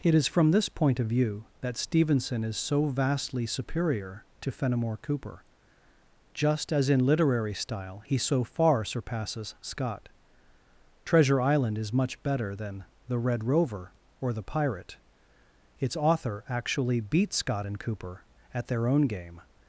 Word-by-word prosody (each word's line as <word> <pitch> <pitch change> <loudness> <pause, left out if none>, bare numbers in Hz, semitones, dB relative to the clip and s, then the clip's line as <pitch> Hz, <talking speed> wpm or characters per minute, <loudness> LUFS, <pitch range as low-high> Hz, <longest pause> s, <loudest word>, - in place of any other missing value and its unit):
It 165 -2 +5
is 150 -4 +6
from 165 -3 +5
this 205 +5 +5
point 135 -6 +1
of 125 - +1
view 110 -2 0 0.2
that 125 -2 -4
Stevenson 140 -8 +2
is 110 -1 -4
so 145 0 +1
vastly 135 -3 0
superior 115 - -3 0.2
to 135 - -3
Fenimore 120 -4 -1
Cooper; 145 +1 -6 0.9
just 150 +1 0
as 140 -2 +3
in 130 -3 +5
literary 130 -8 +3
style 95 -2 -6
he 135 +5 0
so 130 +1 +2
far 155 -1 +3
surpasses 110 -1 -5
Scott. - - -6 1.0
Treasure 140 -5 +6
Island 130 -5 +2
is 110 0 -5
much 130 0 0
better 120 -9 -2
than 100 -2 -9 0.2
The 125 -1 0
Red 120 -2 0
Rover 110 - 0 0.3
or 125 -2 -1
The 110 - -6
Pirate; 135 - -3 0.8
its 135 +3 -1
author 150 -10 +1
actually 125 0 0
beat 160 - +1
Scott 100 0 -1
and 100 0 -6
Cooper 95 -4 -8 0.3
at 120 0 -5
their 120 -1 0
own 145 +3 +5
game. 85 -10 -3
125 Hz, 150 wpm, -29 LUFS, 110-145 Hz, 1.0 s, is